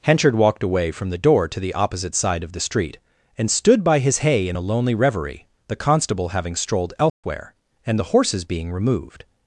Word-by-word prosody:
Henchard 155 -2 +5
walked 110 -1 +3
away 90 -4 0
from 95 +2 -7
the 90 - -5
door 150 - +4
to - - -8
the 95 0 -5
opposite 95 -2 -3
side 90 -3 0
of 90 0 -12
the 85 - -9
street, - - -2 0.4
and 110 -1 -1
stood 220 -1 +5
by 160 -4 +4
his 135 -1 +2
hay 150 -11 +2
in 90 0 -5
a - - -4
lonely 115 +6 -1
reverie, 110 - -1 0.2
the - - -5
constable 110 - 0
having 85 -2 -5
strolled 90 -1 -2
elsewhere, - - -2 0.3
and 115 -1 0
the 115 - -4
horses 225 - +2
being 85 -1 -6
removed. 105 +4 -3
100 Hz, 205 wpm, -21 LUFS, 90-130 Hz, 0.4 s, Henchard